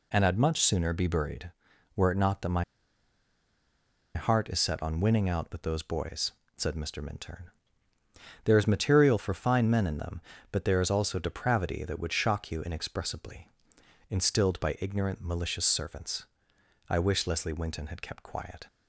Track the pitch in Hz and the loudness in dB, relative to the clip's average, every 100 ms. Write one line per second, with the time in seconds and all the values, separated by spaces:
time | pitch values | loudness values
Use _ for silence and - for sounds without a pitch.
0 | _ 104 95 95 147 156 - 95 82 87 | _ 2 4 4 2 2 2 2 2 0
1 | 90 82 73 69 87 _ _ _ _ - | 2 2 0 -6 -12 _ _ _ _ 2
2 | 92 92 98 98 90 87 87 _ _ _ | 2 4 2 2 0 0 -2 _ _ _
3 | _ _ _ _ _ _ _ _ _ _ | _ _ _ _ _ _ _ _ _ _
4 | _ - - 110 104 87 - 80 78 80 | _ -6 2 2 2 -2 -2 -2 -2 2
5 | 104 113 95 85 - 82 82 80 - 82 | 4 4 2 0 -4 -6 -4 -4 -4 -4
6 | 73 73 - _ _ - 82 76 76 - | -4 -6 -8 _ _ -6 -4 -4 -8 -8
7 | 71 78 - - 87 _ _ _ _ _ | -10 -10 -12 -14 -16 _ _ _ _ _
8 | _ - - - - 110 104 98 - 147 | _ -20 -20 -6 4 6 6 2 6 6
9 | 143 107 - 92 123 127 113 117 92 76 | 8 4 -2 -4 0 2 4 4 2 -2
10 | - - - - - - - 92 92 101 | -6 -10 -14 -20 -6 -2 2 2 4 2
11 | 104 92 82 - 123 117 85 76 78 78 | 0 -2 -6 -4 0 0 0 -6 -6 -6
12 | 82 - 117 104 - 80 87 78 - - | -4 -2 0 -2 -4 -6 -6 -6 -6 -6
13 | - 76 - - - _ _ _ _ _ | -6 -10 -14 -16 -20 _ _ _ _ _
14 | _ 98 - - 95 90 78 - 95 101 | _ -2 0 2 2 2 -4 -2 -4 -2
15 | 98 95 85 85 87 - - - 76 71 | -2 -4 -4 -4 -4 -2 -2 -2 -6 -10
16 | - - - _ _ _ _ _ _ 87 | -10 -10 -12 _ _ _ _ _ _ 0
17 | 92 98 - 80 85 76 82 78 73 - | 2 0 -2 -2 -4 -4 -4 -6 -10 -10
18 | - - - - - - - _ | -12 -14 -10 -10 -10 -16 -20 _